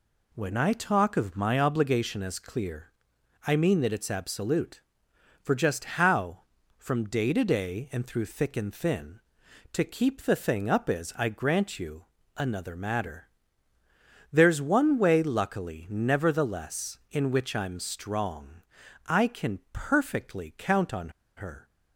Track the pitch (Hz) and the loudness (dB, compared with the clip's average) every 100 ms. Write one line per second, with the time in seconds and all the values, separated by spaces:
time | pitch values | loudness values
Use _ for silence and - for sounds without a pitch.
0 | _ _ _ - 98 104 160 240 - 202 | _ _ _ -8 -4 0 0 -2 0 2
1 | 202 170 101 98 101 131 147 151 139 123 | 4 2 -2 -2 0 4 2 2 2 2
2 | 113 104 95 - - 123 95 78 - _ | 0 -4 -6 -8 -6 -6 -4 -8 -14 _
3 | _ _ _ _ - 151 170 190 120 104 | _ _ _ _ 0 2 4 4 2 -2
4 | - 98 92 - 104 160 - - _ _ | -4 -6 -4 -6 0 0 -2 -10 _ _
5 | _ _ _ _ - 131 156 - - - | _ _ _ _ -2 2 2 0 -8 2
6 | 180 156 90 87 _ _ _ _ - 123 | 4 4 -2 -12 _ _ _ _ -2 -2
7 | 107 117 113 196 226 110 90 95 135 123 | 0 0 2 2 2 2 0 -6 -6 -6
8 | 120 120 104 - 147 127 104 - 170 107 | -4 -4 -4 -2 -2 -2 -6 -4 -2 -2
9 | 73 92 _ _ _ - _ - 156 - | -8 -18 _ _ _ -20 _ -4 -4 0
10 | 254 269 - 185 - 107 104 214 - 87 | 0 0 0 0 2 0 2 0 0 -4
11 | 85 - 117 107 131 175 196 - 82 78 | -4 -4 -4 0 0 0 0 -6 -8 -10
12 | _ _ _ - 139 101 87 85 101 117 | _ _ _ -6 -4 -4 -8 -8 -4 -4
13 | 90 78 _ _ _ _ _ _ _ _ | -4 -12 _ _ _ _ _ _ _ _
14 | _ - _ 143 170 151 139 214 302 269 | _ -20 _ 6 6 6 2 4 4 4
15 | 185 160 156 113 98 104 87 80 85 104 | 6 4 4 0 -2 -4 -8 -10 -8 -2
16 | 120 143 165 151 135 90 78 - - - | 2 2 2 2 -2 -4 -8 -10 -10 -14
17 | _ 151 139 127 127 110 95 90 - - | _ -2 0 0 0 -4 -4 -6 -8 -10
18 | 101 104 101 76 69 85 _ - - - | -4 -2 -2 -6 -16 -20 _ -20 -20 -20
19 | - 170 233 - 139 98 _ - - 294 | -2 0 0 -2 -6 -6 _ -12 0 0
20 | 269 - - 98 80 - - 196 180 98 | 2 -6 -6 -10 -10 -10 0 0 2 -4
21 | 82 - _ - 85 71 _ _ _ | -8 -14 _ -14 -12 -12 _ _ _